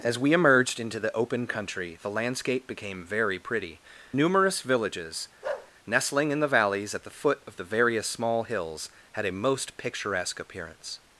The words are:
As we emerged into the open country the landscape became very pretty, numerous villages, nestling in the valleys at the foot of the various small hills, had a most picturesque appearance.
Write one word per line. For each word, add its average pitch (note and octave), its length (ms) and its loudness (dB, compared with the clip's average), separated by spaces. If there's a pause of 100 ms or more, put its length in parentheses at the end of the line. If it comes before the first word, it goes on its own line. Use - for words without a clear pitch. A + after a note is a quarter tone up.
As A#2 140 0
we C#3 160 4
emerged C3+ 460 6
into A2+ 200 -6
the G#2+ 160 -2
open A#2+ 300 0
country F#2 560 -6
the G#2 80 -4
landscape B2+ 580 -2
became G2 380 -8
very G2+ 320 0
pretty, F2+ 440 -6 (340)
numerous F#3 460 4
villages, G2 680 -2 (600)
nestling C#3 440 2
in D3 100 0
the D3 80 2
valleys G#2 440 4
at - 120 -8
the G2+ 100 -14
foot - 320 0
of A2 80 -16
the G2 80 -10
various A2 460 2
small A2+ 340 -2
hills, E2+ 460 -6 (240)
had G#2+ 120 -4
a F#2+ 60 0
most B2 460 -2
picturesque G2 600 -4
appearance. - 600 -12 (200)